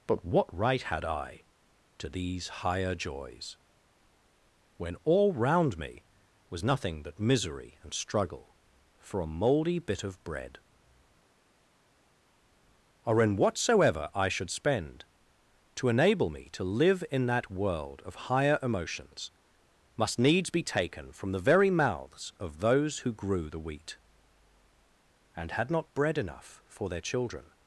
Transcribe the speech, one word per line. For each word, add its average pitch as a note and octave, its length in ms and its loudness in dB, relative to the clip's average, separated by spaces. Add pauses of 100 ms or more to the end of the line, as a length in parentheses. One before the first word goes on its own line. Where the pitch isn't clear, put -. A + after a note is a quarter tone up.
But - 180 0
what A#2+ 300 0
right A#2 260 0
had D#2+ 240 -4
I C#2+ 360 -6 (580)
to - 100 -10
these F2+ 380 -6
higher F#2 480 -2
joys, C2+ 600 -10 (1200)
when E2+ 260 -6
all F#3+ 300 4
round C#3 440 2
me B1+ 260 -10 (460)
was F2 140 -8
nothing F#2+ 400 -2
but D2+ 160 -14
misery G2 640 -2
and D#2+ 100 -12
struggle - 640 -4 (440)
for - 220 -6
a D#2+ 60 -4
mouldy C#3+ 520 0
bit - 240 -6
of F#2+ 200 -10
bread; C#2 360 -10 (2500)
or A2+ 180 6
in G#2 140 4
whatsoever D3 760 4
I F#2+ 140 2
should F2+ 220 -4
spend E2+ 540 -4 (720)
to B2+ 120 0
enable C#3+ 400 4
me C#2 240 -10
to F#2+ 120 -6
live E3 460 2
in C3 160 0
that A#2+ 240 -2
world E2+ 540 -4
of F#2 100 -10
higher C#3 460 2
emotions F2 680 -6 (680)
must A2 220 0
needs D#3+ 320 4
be E3+ 120 0
taken D#2+ 500 -4
from F#2+ 200 -6
the F#2+ 60 -2
very F3 320 6
mouths A2+ 680 0
of D#2 200 -8
those C#3 400 2
who A#2+ 140 -2
grew G2 360 -2
the E2 100 -10
wheat D#2 380 -10 (1400)
and E2 180 -8
had A#2+ 180 -4
not E3 240 -2
bread D3+ 240 0
enough D#2+ 480 -8
for - 220 -6
their E2+ 120 -4
children A#2 520 -6 (140)